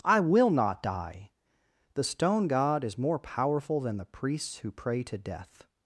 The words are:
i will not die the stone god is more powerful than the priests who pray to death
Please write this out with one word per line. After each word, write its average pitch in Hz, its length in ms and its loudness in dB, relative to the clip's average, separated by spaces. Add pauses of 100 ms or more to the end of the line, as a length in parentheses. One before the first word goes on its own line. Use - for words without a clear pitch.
i 208 140 6
will 202 300 6
not 113 320 2
die 92 480 -6 (640)
the 139 100 -2
stone 196 440 0
god 139 360 2
is 110 140 -6
more 143 220 0
powerful 147 600 -2
than 117 180 -4
the 98 80 -8
priests - 540 -6
who 107 120 -6
pray 123 320 -4
to 110 140 -8
death - 500 -10 (180)